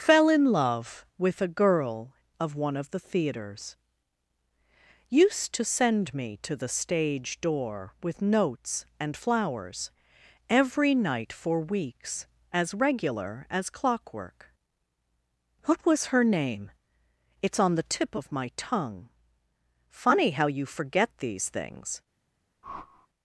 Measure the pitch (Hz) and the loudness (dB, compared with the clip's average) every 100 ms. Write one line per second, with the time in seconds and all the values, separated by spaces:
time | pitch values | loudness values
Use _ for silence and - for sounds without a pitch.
0 | - 311 311 311 277 190 131 117 117 - | 8 8 8 6 6 4 4 2 -4 -16
1 | - - 185 - 185 165 202 170 131 113 | -20 -2 -2 0 -4 4 4 6 2 -6
2 | 127 _ _ _ 165 147 147 139 143 185 | -10 _ _ _ -6 -2 -2 -2 -6 -10
3 | - 190 151 120 104 101 - - _ _ | -4 -2 -2 -4 -10 -14 -16 -20 _ _
4 | _ _ _ _ _ _ _ _ _ _ | _ _ _ _ _ _ _ _ _ _
5 | _ 269 392 - - - 226 - 247 214 | _ 4 6 4 -8 -4 -4 2 2 2
6 | 180 135 120 104 - 139 123 - - 170 | 0 -4 -8 -10 -8 -6 -4 -6 -2 0
7 | 156 139 123 - 170 151 120 104 92 _ | 0 -2 -6 -4 -2 -2 -4 -8 -12 _
8 | 175 - 202 220 175 117 - - - _ | -8 -2 2 2 2 -2 -10 -10 -10 _
9 | 151 143 - 233 196 120 90 - - _ | -8 -4 -2 0 0 -4 -8 -12 -14 _
10 | _ _ - _ - 247 269 294 285 269 | _ _ -20 _ 0 2 2 2 2 2
11 | 190 123 110 - 165 165 156 202 139 - | 2 -2 -6 -8 -2 -2 -2 -4 -4 -10
12 | - - - _ _ 175 170 202 277 254 | -12 -12 -14 _ _ -2 -2 0 0 0
13 | 151 110 95 113 - 180 185 - 262 233 | -2 -4 -6 -10 -6 -6 -6 -2 0 0
14 | - 107 90 _ - _ _ _ _ _ | -6 -12 -12 _ -20 _ _ _ _ _
15 | _ _ _ _ _ _ - 330 339 311 | _ _ _ _ _ _ -2 2 2 2
16 | - 254 233 185 135 101 101 _ _ _ | 2 2 4 2 0 -6 -12 _ _ _
17 | _ _ _ _ 190 - 185 165 - - | _ _ _ _ -4 2 2 2 -2 -4
18 | 311 214 - 139 123 - - 226 131 95 | -4 -4 -6 -6 -6 -10 -4 -4 -4 -8
19 | 117 _ _ _ _ _ _ _ _ - | -18 _ _ _ _ _ _ _ _ -2
20 | 247 403 269 139 151 139 139 - 139 175 | 2 4 4 2 0 0 -6 -6 -2 0
21 | 226 _ 127 92 - 104 76 - - - | 0 _ -8 -6 -6 -6 -8 -12 -14 -14
22 | _ _ _ _ _ _ - - - _ | _ _ _ _ _ _ -14 -14 -14 _
23 | _ _ | _ _